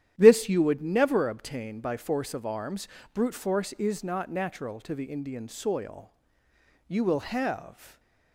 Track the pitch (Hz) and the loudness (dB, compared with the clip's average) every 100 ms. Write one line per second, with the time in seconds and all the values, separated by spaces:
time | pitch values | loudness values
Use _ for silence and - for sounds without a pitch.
0 | _ - 208 226 - 185 151 147 156 208 | _ 10 10 10 2 2 4 2 0 2
1 | 277 240 131 107 - 135 110 107 123 120 | 2 2 -2 -6 -10 -10 -8 -8 -6 -6
2 | - 143 135 135 110 110 117 196 - - | -2 -4 -2 -8 -6 -6 -6 -8 -10 -18
3 | - 190 247 - 190 196 190 - 208 196 | -12 -2 -2 -2 -2 -2 -4 -4 -4 -4
4 | 180 185 175 175 185 - 123 107 - 143 | -6 -6 -4 -4 -6 -6 -10 -10 -8 -8
5 | 135 147 139 127 113 - 220 165 101 - | -6 -8 -8 -10 -12 -6 -4 -4 -6 -14
6 | - _ _ _ _ _ _ _ _ 196 | -20 _ _ _ _ _ _ _ _ -2
7 | 208 147 - 247 262 123 - - - - | 0 0 -2 -4 -4 -4 -12 -20 -20 -20
8 | _ _ _ | _ _ _